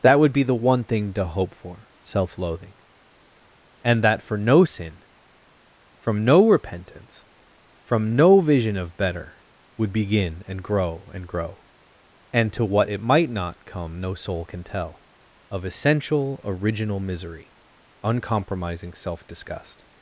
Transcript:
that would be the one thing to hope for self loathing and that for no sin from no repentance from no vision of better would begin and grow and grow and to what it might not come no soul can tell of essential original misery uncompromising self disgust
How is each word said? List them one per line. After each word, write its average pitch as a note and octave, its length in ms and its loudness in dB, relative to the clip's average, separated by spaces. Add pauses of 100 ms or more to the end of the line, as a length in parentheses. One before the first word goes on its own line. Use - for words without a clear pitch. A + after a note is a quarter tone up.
that C3+ 180 6
would D3+ 140 4
be C#3 100 2
the B2+ 120 2
one B2 280 2
thing G#2 300 -2
to G2 120 -2
hope F2 300 -4
for - 340 -18 (140)
self - 360 -4
loathing F2+ 340 -6 (1080)
and A#2+ 200 2
that A2 200 2
for - 120 -4
no B2 300 6
sin E2 400 -4 (960)
from G#2+ 280 -2
no F3 240 6
repentance - 760 -2 (580)
from A2 320 0
no F3+ 240 8
vision B2+ 380 2
of F2 200 -6
better F2 420 -4 (380)
would G#2+ 140 0
begin G2 560 -2
and F#2+ 160 -10
grow F2+ 500 -4
and F#2 140 -12
grow - 380 -8 (680)
and A2+ 200 2
to A#2 120 0
what G2+ 240 2
it G2+ 120 -6
might C3 300 2
not F#2 340 -8
come E2+ 340 -10
no F#2 160 -6
soul E2+ 300 -8
can F2 180 -12
tell E2+ 400 -10 (480)
of F#2+ 140 -6
essential C#3 800 -2
original G2+ 560 -2
misery E2+ 560 -10 (460)
uncompromising F#2 920 -4
self - 320 -10
disgust - 600 -16 (140)